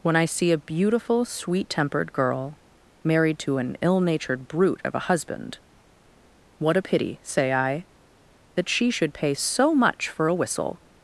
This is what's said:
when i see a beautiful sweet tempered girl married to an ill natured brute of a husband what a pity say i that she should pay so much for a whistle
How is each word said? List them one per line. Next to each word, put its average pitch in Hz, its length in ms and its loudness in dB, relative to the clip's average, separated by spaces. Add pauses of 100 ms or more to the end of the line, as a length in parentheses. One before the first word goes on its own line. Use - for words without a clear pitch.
when 165 140 2
i 165 100 4
see 170 260 0
a 165 60 4
beautiful 220 680 0
sweet - 440 -4
tempered 151 420 -2
girl 131 460 -2 (460)
married 160 360 2
to 135 200 -2
an 127 220 -4
ill 185 200 2
natured 151 460 -2
brute 165 360 0
of - 120 -4
a - 120 -4
husband - 520 -4 (1000)
what 160 180 0
a 190 60 2
pity - 420 -2
say 131 300 0
i 131 340 0 (680)
that 180 140 0
she 240 220 2
should 156 220 -2
pay 143 200 0
so 294 420 2
much - 320 2
for 160 200 -2
a 175 80 2
whistle - 440 -4 (240)